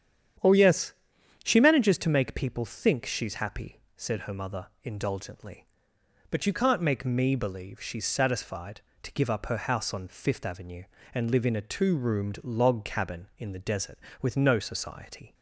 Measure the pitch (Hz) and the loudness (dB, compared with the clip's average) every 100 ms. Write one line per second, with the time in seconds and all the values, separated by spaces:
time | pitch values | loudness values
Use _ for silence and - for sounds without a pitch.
0 | _ _ _ _ 185 196 196 160 - _ | _ _ _ _ 6 8 8 6 -2 _
1 | _ _ _ _ - 226 285 320 208 170 | _ _ _ _ 2 6 8 8 4 2
2 | 165 147 131 - 127 - 117 - 226 131 | 2 2 2 -2 -4 -4 -8 0 0 2
3 | - - 113 - 107 - 104 - _ _ | -4 -6 -6 -4 -6 -6 -12 -16 _ _
4 | - 107 - 98 95 98 90 _ 120 101 | -6 -6 -6 -8 -8 -8 -12 _ -10 -6
5 | 101 98 - 95 104 - _ _ _ _ | -4 -6 -10 -16 -16 -18 _ _ _ _
6 | _ _ _ 160 208 - 262 226 165 131 | _ _ _ -2 -2 2 2 2 0 0
7 | 131 123 131 131 107 92 92 107 - 117 | -2 0 0 0 -4 -6 -12 -12 -10 -8
8 | - - 131 120 - 90 90 - _ _ | -6 0 0 0 -6 -10 -10 -14 _ _
9 | - - 131 107 - 113 - 123 - 101 | -10 -4 -2 -2 -4 -4 -2 -2 -2 -8
10 | 92 - - 127 95 90 90 87 92 _ | -10 -4 -4 -2 -6 -8 -12 -14 -16 _
11 | - 123 117 123 120 110 101 - 190 160 | -8 -4 0 2 2 -2 -4 0 2 2
12 | 120 104 101 101 127 113 123 117 104 - | 2 0 -2 -6 -6 2 4 2 -4 -4
13 | 90 85 92 _ 107 92 - 101 - - | -4 -6 -14 _ -10 -8 -4 -4 -4 -12
14 | - - 127 135 139 113 - - - - | -20 -6 -2 2 4 2 -2 -8 -10 -14
15 | - - - _ | -16 -18 -20 _